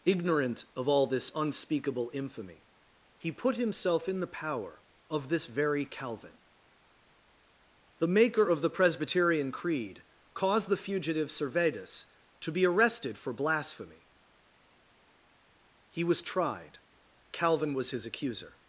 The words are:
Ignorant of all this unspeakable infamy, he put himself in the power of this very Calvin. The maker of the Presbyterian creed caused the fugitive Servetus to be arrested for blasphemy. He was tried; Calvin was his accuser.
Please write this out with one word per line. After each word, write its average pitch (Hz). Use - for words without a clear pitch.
Ignorant 165
of 127
all 143
this 123
unspeakable 139
infamy, 113
he 165
put 247
himself 196
in 190
the 175
power 127
of 143
this 160
very 147
Calvin. 113
The 165
maker 214
of 160
the 160
Presbyterian 160
creed 127
caused 190
the 196
fugitive 156
Servetus 143
to -
be 180
arrested 180
for -
blasphemy. 120
He 165
was 170
tried; 120
Calvin 156
was 131
his 113
accuser. 110